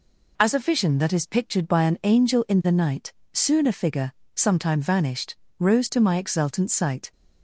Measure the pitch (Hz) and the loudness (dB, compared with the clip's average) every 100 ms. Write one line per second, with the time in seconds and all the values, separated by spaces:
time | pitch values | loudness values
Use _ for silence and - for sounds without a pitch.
0 | _ _ _ - 214 277 277 330 170 139 | _ _ _ -2 0 0 -2 -2 0 0
1 | 160 180 - 226 240 196 165 165 160 165 | 0 -2 -2 -4 -2 -4 0 2 2 0
2 | 208 233 247 247 - 190 175 175 165 135 | 2 2 4 0 2 0 2 2 0 -4
3 | - _ - - - 311 285 - 165 143 | -8 _ -12 -4 0 2 0 0 -2 -2
4 | 135 _ - - 214 175 165 151 143 190 | -6 _ -14 -2 0 0 0 0 0 0
5 | 143 127 - - - _ 180 233 247 247 | 0 -4 -12 -16 -20 _ 0 2 0 0
6 | 208 175 185 165 143 - 180 - 156 131 | 2 0 -2 -2 -2 -2 -2 -2 -2 -4
7 | - _ _ _ | -10 _ _ _